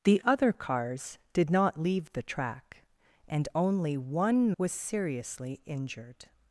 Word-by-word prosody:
The 200 0 +7
other 260 0 +6
cars 125 - -4
did 175 -2 +3
not 190 -3 +4
leave 180 0 -1
the 125 - -5
track, - - -7 0.4
and 150 -2 -1
only 170 -3 +1
one 200 - +3
was 185 -1 0
seriously 135 - -4
injured. 125 -4 -9
160 Hz, 130 wpm, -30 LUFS, 130-195 Hz, 0.4 s, The